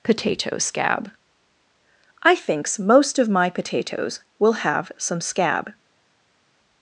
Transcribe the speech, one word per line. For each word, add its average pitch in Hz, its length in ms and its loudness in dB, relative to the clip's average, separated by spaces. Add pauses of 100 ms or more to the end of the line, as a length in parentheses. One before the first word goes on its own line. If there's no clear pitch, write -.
Potato - 540 -2
Scab. - 540 -2 (1120)
I 349 120 6
thinks 156 440 -4
most 254 400 4
of 240 100 2
my 180 200 2
potatoes - 720 -6 (200)
will 220 140 4
have 165 440 -4
some 175 240 -6
scab. - 500 -2 (1120)